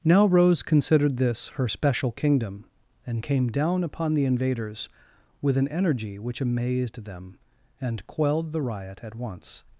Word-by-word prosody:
Now 180 Hz, +6 st, +7 dB
Rose 180 Hz, -6 st, +5 dB
considered 145 Hz, -3 st, +4 dB
this 120 Hz, -2 st, 0 dB
her 130 Hz, -3 st, -2 dB
special 125 Hz, +1 st, 0 dB
kingdom, 115 Hz, -9 st, 0 dB, 0.4 s
and 115 Hz, -2 st, -4 dB
came 130 Hz, -3 st, 0 dB
down 170 Hz, +8 st, +1 dB
upon 160 Hz, -1 st, -2 dB
the 145 Hz, -2 st, +2 dB
invaders 125 Hz, -4 st, -2 dB, 0.5 s
with 140 Hz, -2 st, +1 dB
an 135 Hz, 0 st, +3 dB
energy 135 Hz, -, -1 dB
which 120 Hz, +2 st, -6 dB
amazed 125 Hz, -2 st, -2 dB
them 95 Hz, -2 st, -13 dB, 0.4 s
and 115 Hz, -6 st, -4 dB
quelled 155 Hz, +1 st, -1 dB
the 160 Hz, -, -1 dB
riot 100 Hz, -4 st, -6 dB
at 110 Hz, 0 st, -11 dB
once. 115 Hz, -7 st, -9 dB
125 Hz, 155 wpm, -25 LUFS, 115-150 Hz, 0.5 s, Now